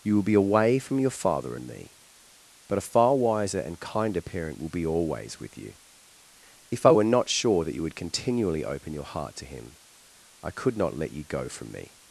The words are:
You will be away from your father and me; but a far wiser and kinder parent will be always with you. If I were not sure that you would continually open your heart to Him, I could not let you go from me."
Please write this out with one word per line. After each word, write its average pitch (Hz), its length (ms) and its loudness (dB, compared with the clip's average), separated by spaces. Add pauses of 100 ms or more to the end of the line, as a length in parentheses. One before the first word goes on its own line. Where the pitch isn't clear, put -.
You 104 120 2
will 104 80 4
be 107 100 2
away 107 460 6
from 135 200 -2
your 131 120 2
father 65 440 -2
and 62 140 -10
me; 50 300 -16 (720)
but 98 80 0
a 98 100 -4
far 120 300 4
wiser 107 420 0
and 82 220 -8
kinder 107 400 -2
parent 80 400 -8
will 80 80 -6
be 85 160 -4
always 78 560 -4
with 53 160 -14
you. 52 180 -14 (960)
If - 140 -4
I 135 60 12
were 107 140 8
not 120 260 2
sure 92 340 2
that 71 100 -4
you 73 60 -6
would 80 140 -4
continually 87 720 -2
open 69 280 -8
your 73 120 -8
heart 73 320 -8
to 67 100 -14
Him, 62 320 -16 (640)
I 80 80 -6
could 120 260 -2
not 85 180 0
let 76 180 -6
you 73 120 -10
go 64 240 -6
from 55 240 -14
me." 50 240 -14 (140)